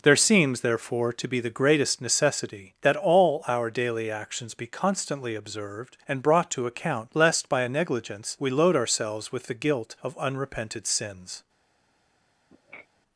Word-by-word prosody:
There 145 -1 +9
seems, 145 - +6
therefore, 120 0 -2
to - - -7
be 130 -1 -2
the 120 -1 -5
greatest 140 +2 +3
necessity, 115 -6 0
that 140 +1 +4
all 165 -2 +4
our 120 -1 -1
daily 115 -2 -3
actions 110 +2 -8
be 120 - -9
constantly 145 - -3
observed 105 +3 -11
and 140 -4 -4
brought 170 +3 +4
to 125 -2 -2
account, 115 -1 -5
lest, 160 0 +4
by - - +1
a 125 - -2
negligence, 120 - -4
we 135 - -1
load 160 +7 +4
ourselves 110 -3 -1
with 125 -1 -7
the - - -7
guilt 125 -1 -3
of 130 0 -9
unrepented 120 -5 -6
sins. 90 -3 -3
125 Hz, 150 wpm, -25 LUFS, 115-145 Hz, -, There